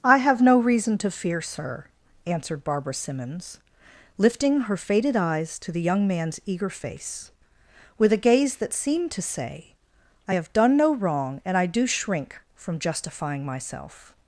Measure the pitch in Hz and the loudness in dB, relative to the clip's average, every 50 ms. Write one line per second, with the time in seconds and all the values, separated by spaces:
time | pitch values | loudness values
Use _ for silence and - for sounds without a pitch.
0 | - 254 269 277 254 285 262 233 254 254 254 247 233 247 240 226 208 226 214 208 | 6 6 6 6 6 2 4 6 6 6 8 6 6 4 2 2 2 0 -2 0
1 | - 196 - - - 175 170 165 - - - - 151 131 123 - - _ _ _ | -2 -4 -4 -2 -4 -4 -2 -2 -6 -8 -10 -8 -8 -8 -8 -10 -12 _ _ _
2 | _ _ _ _ _ 170 175 160 - - 160 143 - 151 147 143 143 147 131 - | _ _ _ _ _ -4 -4 -4 -4 -6 -8 -6 -4 -4 -4 -2 -4 -6 -8 -6
3 | - - 139 131 123 123 156 180 - - - _ _ _ _ _ _ - - - | -8 -8 -8 -8 -8 -8 -10 -10 -12 -14 -18 _ _ _ _ _ _ -20 -20 -20
4 | - _ _ - 196 233 - - 277 277 285 285 247 208 202 170 - - 202 214 | -20 _ _ 4 4 4 4 4 2 2 2 2 0 0 -4 -4 -2 0 0 2
5 | 226 285 247 214 175 165 160 156 160 160 - - - - 156 170 165 170 185 202 | 2 2 0 2 0 2 0 -2 -2 -6 -8 -12 -10 -6 -4 -2 0 0 2 2
6 | 202 196 185 170 165 165 151 - _ 202 185 170 202 185 - - - 120 - - | 2 0 0 -2 -4 -6 -8 -8 _ -8 -6 -4 -4 -6 -6 -8 -10 -10 -10 -10
7 | - - - - - - _ _ _ _ _ _ _ _ _ - - - _ - | -12 -12 -12 -14 -16 -18 _ _ _ _ _ _ _ _ _ -20 -20 -20 _ 2
8 | 220 208 214 208 - 240 233 262 285 269 - - 277 - - - - 277 302 339 | 4 4 4 4 6 6 6 6 4 0 -2 -4 -6 -6 -4 -4 -2 -2 -2 -2
9 | 349 330 - - 170 - - - 127 117 139 156 - _ _ _ _ _ _ _ | -2 -4 -6 -8 -8 -6 -8 -8 -8 -8 -10 -14 -18 _ _ _ _ _ _ _
10 | _ _ _ _ _ - 190 180 160 - _ 214 226 247 277 285 302 311 302 247 | _ _ _ _ _ -2 -2 -2 -2 0 _ 4 4 6 6 6 4 4 2 2
11 | 202 175 151 143 135 131 135 143 _ 190 185 185 180 180 165 233 254 247 - - | 0 0 0 0 -2 -4 -8 -8 _ -2 0 0 0 0 0 0 0 0 -2 -4
12 | - - 190 - - - - - _ _ _ _ - - 165 156 - 170 156 - | -2 -2 -4 -4 -4 -8 -14 -20 _ _ _ _ -8 -6 -6 -2 -2 -4 -4 -4
13 | - 156 - - 160 147 143 139 139 143 131 131 - - 143 139 139 - - - | -8 -10 -8 -8 -6 -6 -4 -6 -6 -6 -8 -8 -10 -10 -12 -12 -14 -16 -18 -20
14 | - - _ _ _ | -20 -20 _ _ _